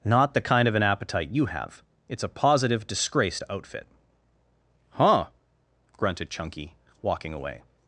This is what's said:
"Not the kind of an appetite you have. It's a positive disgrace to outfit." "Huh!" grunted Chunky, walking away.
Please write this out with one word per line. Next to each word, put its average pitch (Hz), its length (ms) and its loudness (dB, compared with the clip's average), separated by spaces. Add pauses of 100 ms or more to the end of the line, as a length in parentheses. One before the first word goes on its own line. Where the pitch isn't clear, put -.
"Not 123 300 4
the 131 80 2
kind 120 260 4
of 110 80 2
an 107 80 4
appetite 98 460 -2
you 127 180 0
have. 57 360 -10 (260)
It's - 140 -8
a 113 60 -6
positive 127 580 2
disgrace 101 520 -2
to - 140 -10
outfit." - 340 -12 (1040)
"Huh!" 151 360 4 (720)
grunted 87 340 -4
Chunky, 78 460 -10 (260)
walking 85 300 -4
away. 69 300 -10 (240)